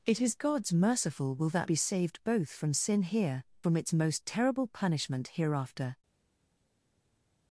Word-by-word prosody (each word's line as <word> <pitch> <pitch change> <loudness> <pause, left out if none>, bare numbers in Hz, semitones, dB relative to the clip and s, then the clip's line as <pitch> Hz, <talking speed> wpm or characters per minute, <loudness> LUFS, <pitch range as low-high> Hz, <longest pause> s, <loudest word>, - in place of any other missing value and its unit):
It 225 -2 +2
is 250 -3 +3
God's 290 -9 -1
merciful 170 - +2
will 160 +3 -1
that 175 0 -1
be 165 - +1
saved 175 +2 0
both 220 - +1
from 150 -1 -3
sin 205 +9 +3
here, 175 -9 -1 0.2
from 170 -2 +2
its 160 - -2
most 160 -2 +1
terrible 260 +3 +1
punishment 150 - -2
hereafter." 140 -5 -2
170 Hz, 140 wpm, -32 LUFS, 145-220 Hz, 0.2 s, is